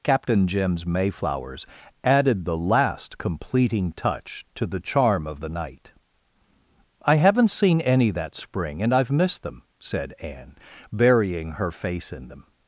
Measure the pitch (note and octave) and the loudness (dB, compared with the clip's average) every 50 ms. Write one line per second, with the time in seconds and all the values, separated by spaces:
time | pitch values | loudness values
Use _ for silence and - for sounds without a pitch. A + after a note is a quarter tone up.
0 | - - B2 - - - A#2 G2+ F#2+ F2+ F2+ G2 F#2+ F#2 F2 E2 E2 F2 E2+ F#2 | 2 2 0 2 2 2 2 2 2 2 2 0 0 0 -2 -2 -2 -2 -2 0
1 | F#2+ G2+ G2 - - D#2 C#2+ C#2 B1+ C2 C2 B1 - - - - - - _ _ | 0 -2 -2 -2 -4 -4 -4 -4 -8 -10 -14 -14 -16 -18 -20 -20 -20 -20 _ _
2 | - B2+ C3+ C#3 C#3 C3+ A#2 F#2+ E2 F2 E2 E2 E2+ F#2 A2 C3 C#3 G#2+ - - | 0 2 2 4 4 2 0 0 -2 -4 -4 -2 0 2 2 2 2 0 -4 -8
3 | - - - - - G#2 E2 D#2 - - - B2+ B2+ A2 A#2 G#2 F#2 F2 - - | -14 -20 -16 -6 -4 -4 -4 -6 -8 -2 0 2 2 2 0 0 -2 -2 -4 -2
4 | - A#2 D2 - _ - - - - _ _ - A#2 F2 F#2 F2+ - - - C#3+ | -4 -4 -4 -4 _ -16 -18 -18 -18 _ _ -6 -6 -4 -4 -8 -8 -2 0 2
5 | C3 A2+ G2+ F2+ D2+ D#2 D2+ D2 D#2+ D#2 E2 E2+ D#2+ C#2 C2 - _ - _ _ | 2 2 2 0 -2 -6 -8 -8 -8 -8 -6 -6 -8 -8 -12 -18 _ -20 _ _
6 | _ _ _ _ _ _ _ _ _ _ _ _ _ _ _ _ _ _ _ _ | _ _ _ _ _ _ _ _ _ _ _ _ _ _ _ _ _ _ _ _
7 | - - D#3 D3+ D#3 G3 G3+ A#3+ A#3+ G#3 - - G#3 F#3+ E3+ E3 - B2+ B2+ C3 | 2 2 4 6 6 4 6 6 2 2 4 2 4 4 4 4 4 2 4 4
8 | B2 A2 E2+ E2+ D#2+ D#2 - - - _ - G2 E2+ D2+ D2 D#2+ G#2 A#2 B2+ C3 | 4 2 2 -2 -6 -8 -10 -16 -18 _ -4 -4 -4 -4 -4 -2 0 2 2 2
9 | C3 A#2 C#3 D3 F3+ F#3 - - - D2 C2 A#1 _ _ _ _ - - - F2 | 2 2 2 2 2 0 -2 -6 -10 -10 -12 -12 _ _ _ _ -8 -4 -4 -4
10 | C#2+ C#2+ C#2+ _ - D#2 C#2 C2+ D2 C#2+ - - - - - - - - - G#2 | -4 -6 -10 _ -12 -12 -10 -12 -16 -18 -20 -20 -20 -20 -20 -20 -16 -10 0 4
11 | A#2+ B2+ B2+ A#2 G#2+ F#2+ F2 E2 D#2+ D#2+ D#2 - G2+ F2 E2 - - F#2 F2+ F2 | 4 6 6 6 4 2 -2 -4 -4 -6 -4 -4 -4 -4 -4 -4 -4 -4 -4 -4
12 | - - - - - F#2 - G2+ - _ _ _ _ | -6 -8 -12 -12 -12 -14 -16 -18 -20 _ _ _ _